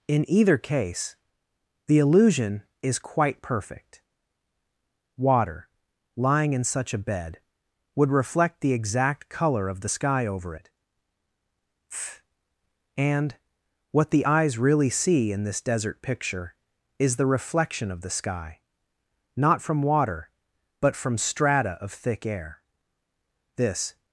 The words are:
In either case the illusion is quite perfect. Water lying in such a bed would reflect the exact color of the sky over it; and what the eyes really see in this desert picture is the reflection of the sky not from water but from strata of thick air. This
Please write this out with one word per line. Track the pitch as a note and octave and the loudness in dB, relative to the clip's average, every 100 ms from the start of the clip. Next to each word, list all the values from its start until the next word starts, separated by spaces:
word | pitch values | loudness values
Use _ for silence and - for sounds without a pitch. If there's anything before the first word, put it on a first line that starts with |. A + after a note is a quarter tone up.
| - | 0
In | D3 - | 0 2
either | F#3+ G3+ C#3+ | 4 6 4
case | - D3 F#2 - - - _ _ _ _ _ _ - | 0 -2 -2 -6 -10 -14 _ _ _ _ _ _ 2
the | D3+ | 4
illusion | C#3+ F3+ A3+ C3+ G#2+ G#2 - _ | 6 8 6 4 -2 -4 -10 _
is | C3 B2 | -4 -4
quite | - - C#3+ - | -4 0 0 -2
perfect. | - A#2 - - _ - _ _ _ _ _ _ _ _ _ _ _ - | -6 -6 -6 -18 _ -20 _ _ _ _ _ _ _ _ _ _ _ -2
Water | C3 B2+ F#2+ D#2+ - _ _ _ _ | 2 4 2 -6 -18 _ _ _ _
lying | - C3 D3 D3+ | -2 2 2 2
in | C3 | 0
such | B2 C3+ B2 | -2 -4 -4
a | A2 | -6
bed | G2 F#2+ E2 E2 _ _ _ _ _ | -4 -6 -6 -14 _ _ _ _ _
would | - C#3+ | 0 2
reflect | C#3 B2 E3 E3+ _ | 2 0 0 0 _
the | C#3+ | -2
exact | B2 G#2 A#2+ C3 C#3+ - | 0 -2 0 0 -2 -12
color | - E3 A#2+ F#2+ | -2 0 0 -2
of | F#2+ | -4
the | G2+ | -6
sky | - C#3 C3+ A2+ | -4 -2 0 -2
over | F#2+ F2 | -4 -8
it; | D#2+ _ _ _ _ _ _ _ _ _ _ _ _ _ - - - _ _ _ _ _ _ _ - | -12 _ _ _ _ _ _ _ _ _ _ _ _ _ -14 -14 -16 _ _ _ _ _ _ _ -4
and | C#3+ C#3+ D3 - _ _ _ _ _ | -2 0 -2 -6 _ _ _ _ _
what | D3 D#3 | 0 2
the | D3+ | 2
eyes | C#3 D#3 D#3 A2+ | 4 2 2 2
really | C3 D3+ C#3 | 2 4 2
see | - F#3 E3 G#2+ | 0 2 2 2
in | G2 | -2
this | G#2 G2 | -4 -4
desert | - A2+ G#2 - | -2 -2 -4 -8
picture | - B2 - F#2 F2 _ _ _ _ _ | -8 -6 -6 -8 -10 _ _ _ _ _
is | C3+ A#2+ | 0 2
the | C3+ | 2
reflection | C3 - E3 D#3 - G#2 | 2 0 -2 -2 -4 -6
of | F2+ | -6
the | F2+ | -8
sky | - G#2 F2+ D#2+ D#2+ _ _ _ _ _ _ _ - | -6 -6 -8 -10 -16 _ _ _ _ _ _ _ -2
not | D3 D3+ | 0 0
from | - D3+ | 0 -2
water | C#3+ D3+ B2 D#2+ - _ _ _ _ _ | 0 0 0 -4 -12 _ _ _ _ _
but | C#3+ - | -2 0
from | C3 A#2 | -4 -2
strata | - - D3 C#3+ A2 E2+ | -4 0 2 2 0 -6
of | G2+ | -12
thick | - B2 A2 A2 | -6 -6 -4 -6
air. | G2+ D#2+ - _ _ _ _ _ _ _ _ _ - | -8 -10 -18 _ _ _ _ _ _ _ _ _ -2
This | A#2+ F2+ - _ _ | -2 -2 -8 _ _